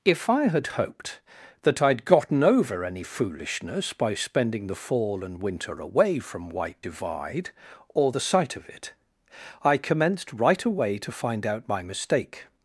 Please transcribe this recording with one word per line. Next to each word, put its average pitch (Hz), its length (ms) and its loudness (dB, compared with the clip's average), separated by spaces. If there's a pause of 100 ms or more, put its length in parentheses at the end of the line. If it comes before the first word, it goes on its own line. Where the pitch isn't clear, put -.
If 180 280 2
I 285 160 4
had 160 340 0
hoped - 400 -6 (400)
that - 180 4
I'd 135 260 4
gotten 147 380 4
over 151 400 4
any 90 200 -6
foolishness 107 920 -4
by 107 220 0
spending 113 500 0
the 95 100 -4
fall 104 480 -2
and 90 200 -8
winter 90 360 -4
away 143 380 2
from 87 320 -8
White 85 320 -6
Divide 85 680 -8 (400)
or 139 240 2
the 123 80 -2
sight - 360 0
of - 140 -16
it - 240 -18 (680)
I 143 140 6
commenced 160 560 0
right 123 300 2
away 117 360 0
to - 120 -8
find 113 360 -4
out 104 240 -4
my 98 120 0
mistake. - 640 -4 (200)